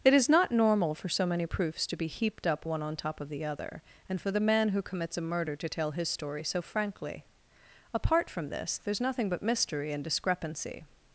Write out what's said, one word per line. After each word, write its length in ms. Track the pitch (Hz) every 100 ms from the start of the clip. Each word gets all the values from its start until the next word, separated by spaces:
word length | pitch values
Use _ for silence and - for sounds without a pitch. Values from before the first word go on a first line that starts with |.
It 100 | 269
is 140 | 277 247
not 240 | 320 -
normal 440 | 233 220 214 165
for 140 | 156 175
so 160 | -
many 200 | 180 175
proofs 420 | 170 - 165 - -
to 80 | 160
be 120 | 160
heaped 400 | - 220 - 180
up 200 | 151
one 180 | 165 160
on 140 | 151 156
top 240 | 156 -
of 100 | 147
the 160 | 147 151
other 360 | 147 - 165 - - -
and 100 | 185
for 100 | 202
the 100 | 202
man 300 | 214 220 220
who 120 | 202
commits 340 | - 180 170 -
a 60 |
murder 340 | 165 170 156 147
to 140 | 165
tell 220 | - 156
his 180 | 147 165
story 340 | - 147 147
so 160 | 151 180
frankly. 640 | - 214 208 - 151 - - _ _ _ - - _
Apart 360 | - - 330 -
from 200 | - 147
this, 320 | - - -
there's 160 | - 208
nothing 300 | 254 254 208
but 120 | 180
mystery 520 | 220 240 - 147 151
and 100 | 147
discrepancy." 800 | 151 - 185 180 156 151 - - 165 - _